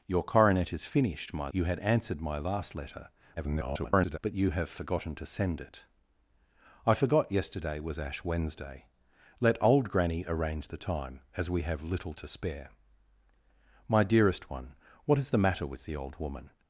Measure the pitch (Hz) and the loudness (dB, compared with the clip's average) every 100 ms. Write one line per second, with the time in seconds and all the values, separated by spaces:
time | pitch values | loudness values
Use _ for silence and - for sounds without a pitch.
0 | - 90 - 113 107 92 85 78 - 147 | 0 -2 4 6 8 6 2 -4 -2 0
1 | 123 71 - 76 71 92 85 87 101 117 | 0 -2 -8 -8 -4 -2 0 0 2 2
2 | - 80 80 73 80 101 - 82 71 - | 0 -4 -4 -4 -2 -4 -6 -8 -10 -14
3 | - _ _ - 73 76 65 71 76 98 | -18 _ _ -8 -4 -4 -4 -6 2 4
4 | 90 80 110 98 95 85 80 - 73 87 | 4 0 -4 0 0 0 -4 -6 -4 -4
5 | 85 73 82 - 95 76 67 - _ _ | -4 -8 -6 -2 -2 -2 -8 -18 _ _
6 | _ _ _ _ _ _ - - - 110 | _ _ _ _ _ _ -20 -4 0 2
7 | 127 151 - 98 - - 80 76 80 76 | 4 2 2 -2 -2 -6 -6 -6 -6 -6
8 | 71 - 85 85 80 - 71 67 _ _ | -6 -6 -2 0 -2 -4 -12 -14 _ _
9 | _ _ - _ 120 117 107 139 104 95 | _ _ -20 _ 2 4 6 6 4 2
10 | 85 82 82 82 80 78 - 78 - 80 | 2 0 -2 -2 0 -4 -8 -8 -4 -4
11 | 65 65 _ - 87 90 76 76 80 92 | -6 -14 _ -6 -2 -2 -2 -4 -4 -4
12 | 82 76 80 - 90 73 65 _ _ _ | -4 -10 -10 -8 -8 -8 -14 _ _ _
13 | _ _ _ _ _ _ _ _ - 110 | _ _ _ _ _ _ _ _ 2 4
14 | 98 113 101 85 - 65 64 - _ - | 6 6 6 4 -8 -10 -10 -18 _ -10
15 | - 143 131 117 98 90 71 69 - 73 | 0 2 2 4 4 2 -6 -8 -8 -8
16 | 67 - 76 67 65 _ | -8 -6 -6 -6 -14 _